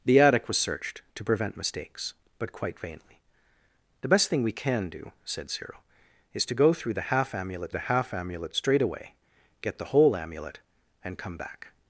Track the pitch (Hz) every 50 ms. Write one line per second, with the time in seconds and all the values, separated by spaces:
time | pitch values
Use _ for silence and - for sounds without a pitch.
0 | _ 123 127 135 143 143 127 113 - - 104 - - - 78 - - - - -
1 | _ _ _ - 107 - 113 98 110 98 - - 90 - - - - - _ -
2 | - - - _ _ _ _ _ 113 113 - - - 95 85 - - 85 78 78
3 | _ _ - _ _ _ _ _ _ _ _ _ _ _ _ _ _ _ _ _
4 | - 135 175 202 - - 165 143 117 113 - - - 139 127 113 95 85 - -
5 | - - _ _ _ - - - - - - - - - - - _ _ _ _
6 | _ _ _ _ _ _ _ 101 - - 120 120 139 156 170 - - 120 104 95
7 | 87 - 131 131 135 - - 98 92 95 92 87 87 - - 85 - - 123 127
8 | 127 - - 90 90 90 87 82 85 80 - - - 135 135 143 131 95 78 -
9 | - - _ _ _ _ _ _ _ _ _ _ - 107 - - 87 - - 143
10 | 156 143 104 87 80 80 80 76 76 76 - - _ _ _ _ _ _ _ _
11 | _ 92 90 - - 98 87 76 - - - _ - - _ _ _